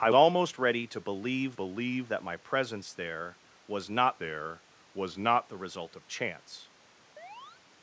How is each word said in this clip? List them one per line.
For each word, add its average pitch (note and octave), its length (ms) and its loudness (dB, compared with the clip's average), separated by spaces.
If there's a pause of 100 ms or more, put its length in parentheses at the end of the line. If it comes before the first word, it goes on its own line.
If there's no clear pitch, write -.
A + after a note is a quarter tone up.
I A2+ 100 6
almost E3+ 440 8
ready A#2+ 280 2
to A2+ 140 -10
believe B2 560 -4
believe A#2 580 -4
that G#2+ 120 -2
my F2 160 -6
presence A#2 560 -4
there E2+ 460 -8 (260)
was G2 240 -6
not B2 300 2
there D#2+ 480 -8 (280)
was F#2+ 260 -4
not A2+ 320 2
the G#2+ 80 -14
result F2+ 400 -10
of - 100 -20
chance. - 640 -8 (1120)